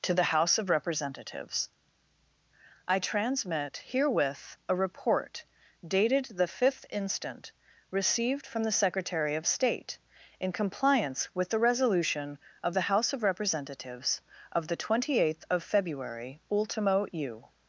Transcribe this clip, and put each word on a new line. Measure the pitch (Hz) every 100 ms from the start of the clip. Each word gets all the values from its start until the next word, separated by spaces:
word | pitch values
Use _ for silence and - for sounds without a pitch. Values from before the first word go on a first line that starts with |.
To | -
the | 175 160
House | 156 170 -
of | 190
Representatives: | 156 - 151 143 135 - 67 - - - _ _ _ _ _ _ _ _ _ - - -
I | 190
transmit | - 208 226 277 175 160 143 -
herewith | - 254 294 190 139 143 - - -
a |
report, | 185 190 - - 180 - - - _ _ _ 165
dated | 190 226 269
the | 254 180 180
fifth | - 254 254 -
instant, | 208 196 - 147 117 - _ _ _ _
received | 190 185 - 240 277 -
from | 233
the | 220
Secretary | 214 190 190 180 165 151
of | 151
State, | 160 - 247 165 - - _ - - _
in | 185
compliance | 180 202 - 269 269 143 135 -
with | 180 180
the | 220
resolution | 233 247 254 185 160 151 143 147 - -
of | 175
the | 175 175
House | 202 -
of | 254
Representatives | 208 180 208 151 139 - 131 123 - - _ - -
of | 170 156
the | 170
twenty | - 226 247
eighth | 262 160 156 -
of | 180
February | - 202 180 139 123 117 123 147 _
ultimo. | 208 214 - 202 190 208
U. | 165 135 113 - _